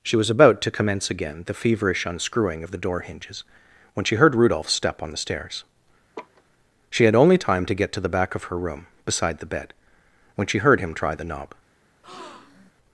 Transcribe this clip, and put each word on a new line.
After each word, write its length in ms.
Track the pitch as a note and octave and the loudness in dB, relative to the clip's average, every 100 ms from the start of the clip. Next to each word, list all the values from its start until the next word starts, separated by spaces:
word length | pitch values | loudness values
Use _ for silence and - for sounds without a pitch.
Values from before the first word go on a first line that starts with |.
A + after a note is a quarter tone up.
She 120 | - | 0
was 160 | A2+ G#2+ | 0 0
about 300 | A2+ D3 G#2 | 6 6 6
to 100 | A2 | -2
commence 400 | - G#2 G2 - | 0 -2 0 -4
again 320 | F#2 D#2+ D#2 | -6 -6 -8
the 80 | F2 | -10
feverish 540 | G2+ A#2+ A2 G2 F2 F2 | -2 0 2 0 -2 -4
unscrewing 560 | E2+ - A#2+ G2+ D#2+ | -6 -4 -2 -2 -4
of 100 | E2+ | -10
the 80 | F#2 | -6
door 200 | F#2 F2 | -4 -6
hinges, 440 | - D#2+ - G#2 - _ _ _ _ | -8 -16 -16 -18 -18 _ _ _ _
when 120 | - G2 | -6 -2
she 100 | G#2+ | 4
heard 180 | D#3 | 4
Rudolph's 380 | A#2 A#2 E2 - | 6 4 2 -2
step 300 | - G2+ - | -2 -2 -4
on 100 | D#2+ | -10
the 60 | D2 | -10
stairs. 460 | - E2 - - - _ _ _ _ - - _ _ _ _ _ _ | -8 -8 -8 -14 -16 _ _ _ _ -18 -18 _ _ _ _ _ _
She 140 | - | 4
had 100 | A2+ | 6
only 240 | A2 D#3+ F#3 | 8 6 6
time 260 | - F#2 F2+ | 2 -2 0
to 80 | |
get 180 | F#2+ F#2+ | -2 -2
to 80 | - | -2
the 80 | F#2 | -2
back 260 | F#2 F#2 | -2 -2
of 100 | - | -4
her 140 | - F2 | -8 -6
room, 280 | F2 C#2+ F2 _ | -6 -8 -16 _
beside 340 | - - E2+ D2+ | -8 -4 -4 -4
the 80 | D#2+ | -8
bed, 260 | D#2+ - - _ _ _ _ _ | -10 -10 -20 _ _ _ _ _
when 120 | - G2 | -6 -2
she 120 | A2 | 2
heard 220 | C#3+ B2+ | 4 4
him 140 | E2+ | 2
try 200 | D#2+ D#2 | -4 -4
the 100 | - | -4
knob. 300 | E2+ C#2+ C#2+ - _ _ _ _ - - - - - _ - _ _ | -8 -10 -12 -18 _ _ _ _ -20 -18 -18 -20 -20 _ -20 _ _